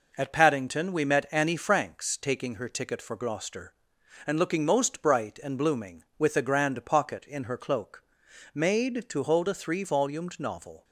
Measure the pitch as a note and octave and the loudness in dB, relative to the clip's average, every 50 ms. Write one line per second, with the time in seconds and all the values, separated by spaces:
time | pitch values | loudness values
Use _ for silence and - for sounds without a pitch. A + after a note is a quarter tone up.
0 | _ _ - - C#3 - - D#3 D#3+ D3+ C#3 C3+ C3 B2+ - D3 E3 G3 F3+ D#3+ | _ _ -6 -6 -6 -4 6 8 8 8 8 4 -2 -2 -4 -4 -4 -2 0 0
1 | D3 C#3 C#3+ C#3+ C#3+ - - D#3 D#3 D#3+ E3+ D3+ - - G3+ F3 A2+ F2 - - | 2 4 4 2 2 0 0 0 0 2 0 -2 2 2 2 2 2 -2 -8 -10
2 | - - - - - C#3+ C3+ C3 - B2+ A#2 G2 B2 A2 - - B2+ - A#2 - | -6 -6 -6 -4 -2 -2 -2 -2 -2 -8 -6 -6 -8 -8 -6 -8 -6 -6 -6 -8
3 | - - A#2 G2+ B2 A#2 G#2+ F#2+ - - - F#2 F2 - _ _ _ _ _ _ | -6 -10 -8 -6 -4 -6 -6 -6 -10 -12 -12 -14 -16 -16 _ _ _ _ _ _
4 | _ _ - - - - D3+ D#3 F3 E3 F#3 D#3+ D3+ D3+ F#3+ B3 B3 - - - | _ _ -20 -12 -6 -4 0 0 0 0 0 0 2 2 2 2 2 -2 -4 0
5 | - D#3 C#3 A#2 A2 G#2 _ - - C#3+ C3+ B2 C#3+ D#3+ D3 A#2+ G#2 F#2+ E2+ E2+ | 2 4 4 4 2 -4 _ -12 -8 -8 -4 0 0 0 0 0 -6 -10 -14 -18
6 | _ _ _ _ D#3 D3 - D3+ B2 C3+ C#3 C#3+ C#3+ C#3 C3 A#2 - - D#3+ D3+ | _ _ _ _ 0 2 2 2 0 2 2 2 2 0 -2 -4 -2 2 2 2
7 | C3+ - A#2+ G2 - - C#3 C#3+ B2+ G#2 B2 - - - C#3+ A#2 F#2 _ - - | 2 2 -8 -12 -12 -12 -10 -10 -6 -8 -8 -8 -2 -2 -2 -2 -2 _ -18 -20
8 | _ _ _ _ _ _ - - - - _ C#3+ D#3 F3+ G#3 A3 B3 C4 A#3+ B3 | _ _ _ _ _ _ -20 -20 -20 -12 _ 0 0 2 2 2 0 -2 -4 -6
9 | - _ - D3 B2+ C#3+ D#3+ E3+ F3 G3 F#3 - - - E3 F#3+ G3 - D3+ C#3 | -8 _ -4 -4 2 4 4 4 4 0 -4 -4 -4 -4 -4 -4 -2 0 0 0
10 | C#3+ C#3 C#3+ D#3+ F3 F3+ - - D3 A2+ F#2 F2 - F2 D#2+ D#2+ _ _ | 0 0 -2 -8 -8 -10 -8 -6 -6 -6 -6 -8 -12 -16 -18 -20 _ _